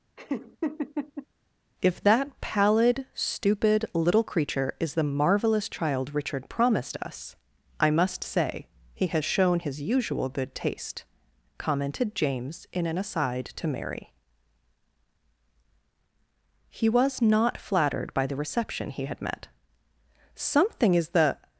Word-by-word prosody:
"If 185 Hz, -1 st, +2 dB
that 255 Hz, +7 st, +4 dB
pallid, 225 Hz, +6 st, +3 dB
stupid 215 Hz, +1 st, +2 dB
little 175 Hz, +7 st, +4 dB
creature 140 Hz, -7 st, -1 dB
is 165 Hz, -2 st, -2 dB
the 160 Hz, -, +2 dB
marvelous 200 Hz, +9 st, +2 dB
child 140 Hz, -3 st, -2 dB
Richard 145 Hz, -2 st, -3 dB
promised 230 Hz, -, +1 dB
us, -, -, -9 dB, 0.4 s
I 155 Hz, 0 st, +5 dB
must 180 Hz, +4 st, +1 dB
say, -, -, -2 dB, 0.3 s
he 185 Hz, -, 0 dB
has 160 Hz, -3 st, 0 dB
shown 180 Hz, 0 st, +3 dB
his 145 Hz, -4 st, -5 dB
usual 225 Hz, -, 0 dB
good 130 Hz, -1 st, -5 dB
taste," -, -, -5 dB, 0.5 s
commented 150 Hz, -, -2 dB
James 135 Hz, +1 st, -2 dB
in 175 Hz, -2 st, -1 dB
an 165 Hz, 0 st, -2 dB
aside 145 Hz, -10 st, -2 dB
to -, -, -3 dB
Mary. -, -, -6 dB, 2.6 s
He 225 Hz, -, 0 dB
was 250 Hz, +4 st, +3 dB
not 225 Hz, +1 st, +4 dB
flattered 165 Hz, -8 st, 0 dB
by 135 Hz, 0 st, +1 dB
the 140 Hz, 0 st, -4 dB
reception 150 Hz, -, -3 dB
he -, -, -5 dB
had -, -, -8 dB
met. -, -, -6 dB, 0.9 s
"Something 285 Hz, -, +3 dB
is 170 Hz, -1 st, +2 dB
the 160 Hz, -5 st, +4 dB
175 Hz, 120 wpm, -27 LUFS, 145-215 Hz, 2.6 s, I